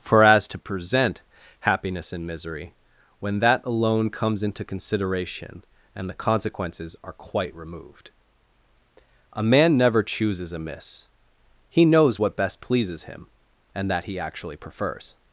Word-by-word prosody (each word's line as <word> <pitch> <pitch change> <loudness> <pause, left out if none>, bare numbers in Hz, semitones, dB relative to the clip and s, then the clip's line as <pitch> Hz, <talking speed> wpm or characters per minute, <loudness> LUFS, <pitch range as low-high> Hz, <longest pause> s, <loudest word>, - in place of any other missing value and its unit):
For, 110 -1 +6
as 110 -2 +8
to - - -9
PRESENT 100 +6 -1 0.4
happiness 90 -3 -1
and 85 -2 -8
misery, 80 -2 -10 0.5
when 100 0 -3
that 115 +3 +5
alone 110 -2 +1
comes 110 -1 -2
into 105 -2 -4
consideration, 95 -2 -5 0.3
and 95 -1 -8
the - - -10
consequences 90 -6 -3
are - - -13
quite - - -5
removed, 80 0 -16 1.2
a 110 - -4
man 140 +7 +6
never 125 -3 +5
chooses 100 -4 -3
amiss: 80 -2 -10 0.6
he 170 - +6
knows 155 - +6
what 105 - -1
best 95 -1 -2
pleases 110 -10 -2
him, - - -16 0.5
and 95 0 -3
that 85 -2 -2
he 95 - -8
actually 90 - -8
prefers. - - -9
100 Hz, 135 wpm, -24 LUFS, 90-110 Hz, 1.2 s, as